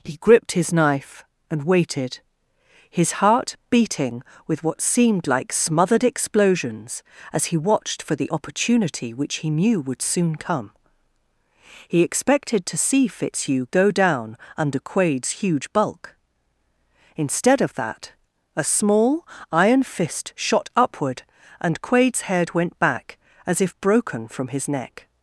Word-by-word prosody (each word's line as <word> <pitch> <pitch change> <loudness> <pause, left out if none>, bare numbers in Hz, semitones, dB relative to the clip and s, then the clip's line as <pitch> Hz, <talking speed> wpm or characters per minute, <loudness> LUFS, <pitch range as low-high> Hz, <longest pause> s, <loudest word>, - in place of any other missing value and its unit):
He 165 -4 -12
gripped 230 +8 +5
his 170 -2 -1
knife 145 -4 +1 0.3
and 155 -3 -4
waited, 160 -7 0 0.7
his 170 -4 +1
heart 215 +5 +3
beating 145 - 0 0.2
with 160 0 -3
what 160 +1 -3
seemed 225 -10 +3
like 130 -1 -1
smothered 180 +8 +3
explosions 180 - 0 0.3
as 155 -1 +1
he 170 - -1
watched 215 +8 -1
for - - -3
the - - -4
opportunity 190 - -1
which 145 +5 -4
he 160 - -5
knew 180 +6 +1
would 130 -3 -8
soon 170 -4 0
come. 155 - -5 1.2
He 170 - +3
expected 235 0 +1
to 165 - -4
see 270 - +4
FitzHugh 135 - -3
go 190 +3 +4
down 140 - +1 0.2
under 145 -4 -2
Quade's 165 - -1
huge 155 -9 -2
bulk. 210 -2 -2 1.0
Instead 160 - +2
of - - -1
that, - - -8 0.4
a - - -1
small, 225 +10 +3 0.2
iron 210 +12 +5
fist - - -5
shot - - 0
upward 150 - 0 0.4
and 170 -2 -2
Quade's 250 -1 +3
head 180 -3 -1
went 170 -1 -2
back - - -1 0.3
as 180 +1 0
if 185 -3 -1
broken 195 - 0
from 130 +4 -7
his 140 +1 -5
neck. 140 -2 -7
170 Hz, 140 wpm, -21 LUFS, 145-210 Hz, 1.2 s, gripped